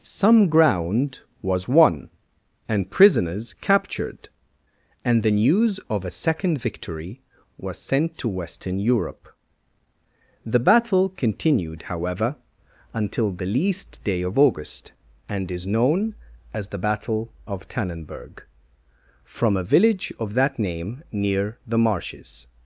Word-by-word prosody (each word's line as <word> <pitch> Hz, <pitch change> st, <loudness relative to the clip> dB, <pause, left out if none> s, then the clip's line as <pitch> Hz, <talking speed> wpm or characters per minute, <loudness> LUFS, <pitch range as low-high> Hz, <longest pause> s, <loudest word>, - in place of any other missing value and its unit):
Some 215 Hz, -2 st, +5 dB
ground 135 Hz, -, +2 dB, 0.2 s
was 95 Hz, -1 st, -1 dB
won 125 Hz, -, +4 dB, 0.6 s
and 100 Hz, -4 st, -1 dB
prisoners 110 Hz, -, +4 dB
captured, 200 Hz, 0 st, -1 dB, 0.8 s
and 120 Hz, -2 st, +3 dB
the 110 Hz, -, +2 dB
news 185 Hz, -, +3 dB
of 100 Hz, -3 st, -2 dB
a 90 Hz, -, -5 dB
second 160 Hz, -, 0 dB
victory 105 Hz, -, -7 dB, 0.4 s
was -, -, -3 dB
sent 160 Hz, +4 st, +1 dB
to -, -, -3 dB
western 95 Hz, -1 st, -4 dB
Europe. 115 Hz, +3 st, -1 dB, 1.2 s
The 115 Hz, +2 st, +1 dB
battle 190 Hz, -, +4 dB
continued, 110 Hz, -, -1 dB
however, 90 Hz, -, -2 dB, 0.6 s
until 110 Hz, 0 st, -1 dB
the 90 Hz, 0 st, -6 dB
least 175 Hz, -, -1 dB
day 90 Hz, -3 st, -1 dB
of 90 Hz, +8 st, -2 dB
August 75 Hz, -, +1 dB, 0.4 s
and 95 Hz, -3 st, -4 dB
is 90 Hz, +1 st, -5 dB
known 150 Hz, -, +1 dB, 0.4 s
as 100 Hz, -, -4 dB
the 100 Hz, -, -6 dB
battle 110 Hz, +3 st, -2 dB
of 100 Hz, -3 st, -7 dB
Tannenberg, 85 Hz, -4 st, -7 dB, 0.8 s
from 110 Hz, -4 st, 0 dB
a 95 Hz, -, -1 dB
village 195 Hz, -, +3 dB
of 110 Hz, -3 st, -5 dB
that 135 Hz, +3 st, +2 dB
name 100 Hz, -, -4 dB
near 100 Hz, +2 st, -1 dB
the 115 Hz, 0 st, -1 dB
marshes. 100 Hz, -, -1 dB
110 Hz, 120 wpm, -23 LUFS, 95-145 Hz, 1.2 s, Some